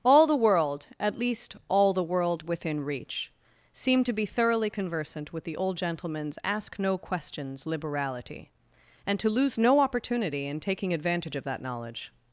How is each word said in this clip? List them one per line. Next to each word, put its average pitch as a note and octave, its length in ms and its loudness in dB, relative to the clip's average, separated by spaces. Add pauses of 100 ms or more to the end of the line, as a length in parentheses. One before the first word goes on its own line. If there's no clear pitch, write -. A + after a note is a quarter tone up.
All C#4+ 220 10
the D4+ 100 2
world, F3 520 4 (120)
at G#3 200 -2
least B3 360 -4 (140)
all G3 240 4
the F3+ 100 2
world F3 440 0
within D#3+ 340 -2
reach, C#3 500 -6 (420)
seemed B3+ 320 2
to A#3+ 80 0
be G#3+ 120 0
thoroughly A3+ 440 0
conversant E3 640 -4
with E3 100 -6
the D#3+ 140 -8
old F#3 200 -2
gentleman's D#3 640 -4
ask G#3 380 -6
no F#3+ 180 0
questions C#3 680 -8
liberality, C#3+ 840 -4 (560)
and G3+ 140 0
to A3 100 2
lose B3 300 2
no C4 220 6
opportunity A#3 680 -2
in D3 140 -4
taking F#3+ 320 -2
advantage D#3+ 420 -2
of C#3 80 -4
that C3+ 180 -6
knowledge! A#2+ 520 -8 (200)